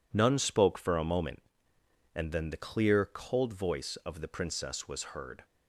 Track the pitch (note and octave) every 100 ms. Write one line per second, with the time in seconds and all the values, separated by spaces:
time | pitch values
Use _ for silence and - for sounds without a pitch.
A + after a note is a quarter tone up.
0 | _ G2+ A#2 C3+ - - F#2+ - - E2+
1 | D#2+ F2+ D2+ - _ _ _ _ _ _
2 | _ - D#2+ D#2+ D#2+ - - A2+ G#2+ G#2
3 | G2 - - B2+ B2+ F#2+ F#2 C#2+ - -
4 | - D#2+ D2+ - E2+ - C#2 - - C2+
5 | - D2+ C2 - - _